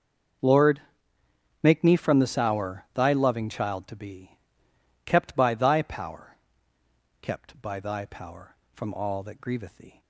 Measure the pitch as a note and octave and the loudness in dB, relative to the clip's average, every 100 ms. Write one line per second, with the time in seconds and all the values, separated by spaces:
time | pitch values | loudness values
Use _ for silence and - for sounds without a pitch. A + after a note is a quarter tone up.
0 | _ _ _ _ C3 C3+ D3 C#3+ _ _ | _ _ _ _ 4 6 6 2 _ _
1 | _ _ _ _ _ _ D3+ D#3+ E3+ F3 | _ _ _ _ _ _ 4 6 4 4
2 | - C#3 B2+ - A#2 G#2+ F#2+ F#2+ _ - | 4 2 2 0 -2 -2 -4 -10 _ -2
3 | C3 C#3+ C3+ A2+ G#2+ - G#2 F#2+ F#2 G#2 | 0 2 0 -2 -8 -6 -6 -6 -10 -14
4 | G2+ F#2+ F#2+ _ _ _ _ _ _ _ | -14 -16 -20 _ _ _ _ _ _ _
5 | - E3+ - - B2 A2+ B2+ D#3 - - | 0 0 0 0 0 2 0 0 -4 -10
6 | E2+ D#2+ - _ _ _ _ _ _ _ | -12 -12 -20 _ _ _ _ _ _ _
7 | _ _ - F#2 - - G#2 G2 G2+ G#2 | _ _ -10 -10 -12 -14 -10 -8 -6 -8
8 | G2+ - F2 F2 - _ _ - A2 F#2+ | -10 -14 -16 -16 -20 _ _ -12 -10 -6
9 | G#2 G2 G2+ - B2 B2 G#2+ _ - _ | -6 -6 -10 -12 -8 -8 -10 _ -20 _